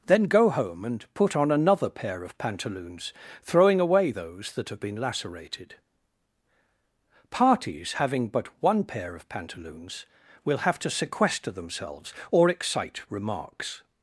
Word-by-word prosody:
Then 190 +4 +7
go 210 +4 +6
home 85 - -3
and 115 -1 -6
put 200 -3 +2
on 145 0 +3
another 155 +7 +4
pair 90 -1 -7
of 90 - -14
pantaloons, 90 -3 -7 0.3
throwing 190 +2 +6
away 180 0 +4
those 90 -2 -9
that - - -6
have 105 - -11
been 100 +1 -7
lacerated. - - -7 1.6
Parties 250 -1 +2
having 135 -4 -1
but - - -2
one 205 0 +3
pair 90 -8 -8
of 80 - -18
pantaloons 85 +1 -11 0.4
will - - +1
have - - +1
to - - -4
sequester - - 0
themselves 85 -2 -10 0.2
or 175 0 +7
excite 180 - -3
remarks. 105 +1 -7
120 Hz, 135 wpm, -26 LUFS, -, 1.6 s, Then